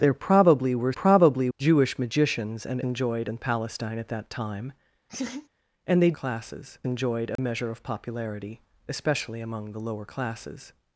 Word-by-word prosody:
There 140 -2 +5
probably 165 -10 +6
were 125 +2 0
probably 155 -6 +6
Jewish 140 -2 +4
magicians 115 -4 -1
and 130 -1 -4
enjoyed 120 -3 -2
in 110 - -6
Palestine 115 -2 -4
at 115 - -8
that 110 -2 -7
time, 110 +3 -7 1.1
and 180 -1 +4
they 175 0 +6
classes 130 -1 -8
enjoyed 120 -2 -2
a 130 +2 -3
measure 115 -1 -3
of 115 +1 -13
popularity, 110 -3 -8 0.3
especially 140 -6 -2
among 110 -2 -8
the 110 - -10
lower 110 -2 -7
classes. 115 -3 -8
120 Hz, 140 wpm, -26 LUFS, 115-135 Hz, 1.1 s, probably